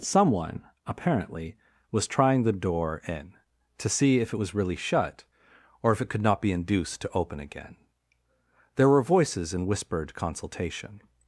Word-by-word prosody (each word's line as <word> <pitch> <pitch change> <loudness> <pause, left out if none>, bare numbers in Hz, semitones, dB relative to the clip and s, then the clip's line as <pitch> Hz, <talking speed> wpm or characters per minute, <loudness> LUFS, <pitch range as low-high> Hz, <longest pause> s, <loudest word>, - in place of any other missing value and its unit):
Someone, 105 - +3 0.2
apparently, 80 0 -3 0.4
was - - +1
trying 130 -2 +4
the 115 - +3
door; 85 -5 -3
in - - -8 0.4
to - - -3
see 135 -2 +4
if 115 0 -3
it - - -2
was 105 -3 -4
really 95 -4 -1
shut; - - -1 0.6
or 115 - +5
if 110 +2 0
it 130 - -4
could 110 - -3
not 105 -2 +3
be 105 - +1
induced 90 0 -2
to - - -6
open 75 - -3
again. 70 0 -14 1.0
There 135 +1 +7
were 140 -1 +7
voices 125 - +2
in 90 0 -3
whispered 90 -7 -3
consultation. 100 0 -7
100 Hz, 160 wpm, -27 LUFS, 85-120 Hz, 1.0 s, There